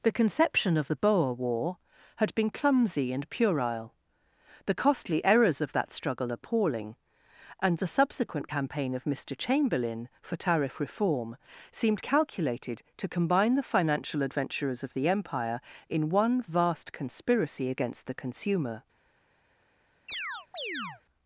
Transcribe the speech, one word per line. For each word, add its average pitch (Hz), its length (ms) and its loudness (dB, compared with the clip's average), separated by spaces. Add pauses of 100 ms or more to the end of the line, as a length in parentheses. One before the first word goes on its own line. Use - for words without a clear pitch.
The 220 80 4
conception 208 640 2
of 147 120 0
the 156 80 0
Boer 170 400 2
War 123 440 -2 (380)
had 214 200 0
been 220 140 2
clumsy 233 600 2
and 135 180 -4
puerile, 120 680 0 (680)
the 185 100 0
costly - 500 0
errors 208 360 4
of 147 140 -4
that - 180 0
struggle 127 400 -4
appalling, 120 680 -2 (680)
and 175 160 2
the 180 80 -2
subsequent - 600 0
campaign 139 520 -2
of 127 100 -4
Mister 139 300 -2
Chamberlain 127 720 0 (120)
for - 160 -6
Tariff 156 440 0
Reform 135 560 -2 (340)
seemed 214 320 0
calculated 139 800 -2 (140)
to 190 120 -6
combine 180 460 2
the 269 140 0
financial 151 560 0
adventurers 135 580 -4
of 131 120 -10
the 135 140 0
Empire 131 520 -2 (280)
in 156 200 0
one 226 340 2
vast 175 500 0
conspiracy 143 800 -2
against 123 380 -4
the 139 60 -6
consumer. 127 680 -2 (2500)